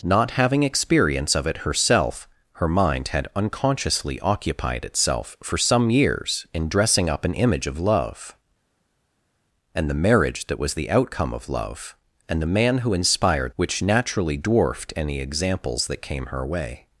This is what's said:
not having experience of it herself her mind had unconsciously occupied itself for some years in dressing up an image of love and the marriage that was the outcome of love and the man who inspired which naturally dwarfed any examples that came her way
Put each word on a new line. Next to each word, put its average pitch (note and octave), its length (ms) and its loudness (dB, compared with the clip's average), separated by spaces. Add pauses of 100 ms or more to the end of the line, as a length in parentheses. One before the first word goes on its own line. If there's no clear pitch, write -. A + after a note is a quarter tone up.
not G2+ 280 2
having C3 320 2
experience E2 720 2
of C#2+ 100 0
it D#2 120 -2
herself - 680 0 (260)
her - 140 -2
mind D#2+ 420 2
had - 260 -2
unconsciously G2+ 840 -2
occupied C#2 640 -2
itself - 600 -2
for - 160 -4
some A#2+ 320 4
years - 640 0
in D#2+ 160 -2
dressing G2 400 2
up D2+ 160 -2
an E2+ 80 0
image F#2+ 340 2
of C#2+ 120 -6
love F2 540 -2 (1400)
and D#2+ 160 0
the C#2+ 60 0
marriage D#2+ 500 2
that D2 140 -4
was C#2+ 160 -2
the D#2 160 -4
outcome F#2 420 0
of - 160 -10
love A#1 460 -6 (340)
and D#2+ 100 0
the D#2+ 140 0
man B2 260 2
who A#2 140 0
inspired E2+ 640 0
which - 260 -2
naturally F#2+ 560 0
dwarfed F2+ 580 0
any D2 240 -2
examples C#2 680 -2
that - 160 -6
came C2 240 -6
her C2 180 -6
way C#2+ 400 -6 (140)